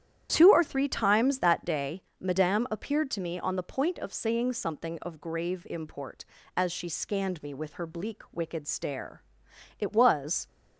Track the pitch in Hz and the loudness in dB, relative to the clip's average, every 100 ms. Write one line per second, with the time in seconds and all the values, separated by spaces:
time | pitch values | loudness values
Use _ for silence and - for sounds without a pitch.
0 | _ _ - - 359 349 320 269 277 - | _ _ -6 8 10 10 4 -2 -2 0
1 | 202 214 254 262 175 170 - 151 139 180 | 2 4 4 2 2 2 0 -2 -2 -6
2 | _ _ 185 180 180 202 240 220 - 294 | _ _ -2 2 4 2 0 -4 -2 -2
3 | 285 - 175 175 - 185 - - 311 349 | -2 -4 -4 -4 -2 -4 -4 -2 -2 -2
4 | 196 - 220 233 247 240 170 156 165 165 | -8 -6 -2 0 -2 -2 -6 -6 -8 -6
5 | - 160 165 165 170 180 175 170 156 - | -8 -10 -6 -4 -4 -6 -6 -8 -8 -10
6 | 131 - - - - - 180 - 175 - | -12 -12 -20 -20 -8 -2 -2 -4 -8 -8
7 | - 196 190 170 147 139 151 - 165 165 | -4 -2 -2 -4 -8 -6 -8 -6 -8 -6
8 | 214 - - - 165 160 147 - 151 135 | -8 -8 -10 -6 -4 -4 -6 -6 -4 -6
9 | 78 - _ _ _ - - _ 202 208 | -8 -14 _ _ _ -20 -20 _ 0 4
10 | 247 151 139 - - _ _ | 4 4 -2 -8 -8 _ _